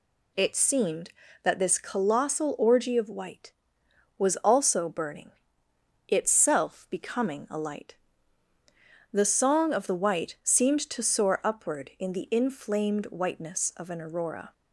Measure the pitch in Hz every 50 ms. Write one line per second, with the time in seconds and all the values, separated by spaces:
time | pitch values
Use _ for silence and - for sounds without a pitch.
0 | _ _ _ _ _ _ _ 185 190 - - - - - 285 269 220 170 156 165
1 | 180 - _ _ - - - _ _ 185 - - 185 180 - - - - - 196
2 | 190 202 220 240 277 - - - 311 294 - - 226 220 240 254 233 247 247 240
3 | 214 220 202 196 190 180 - _ - - _ _ _ _ _ _ _ _ _ _
4 | _ _ _ _ 202 190 180 - - 202 233 277 277 - - 190 170 165 160 -
5 | 160 147 151 - - - _ _ _ _ _ _ _ _ _ _ _ _ _ _
6 | _ - 202 180 - - - - - 294 302 185 156 151 - - - _ - 170
7 | - - - 247 233 208 143 147 - - - 156 156 151 147 - - - - _
8 | _ _ _ _ _ _ _ _ _ _ _ _ _ _ _ _ _ - - -
9 | - _ - 202 202 - - - 254 269 294 320 320 320 262 202 196 - 185 175
10 | 185 208 196 165 165 - - _ _ - - - 247 269 294 294 - - - -
11 | 226 - - - 208 190 190 - - 214 220 214 - 170 151 143 131 - - _
12 | 190 185 175 185 - - 226 233 254 269 262 - - - 208 208 208 208 208 208
13 | 202 - - 170 180 185 - - 170 156 180 - - - - - 165 180 175 165
14 | 160 160 160 175 170 160 135 98 - - _ _ _ _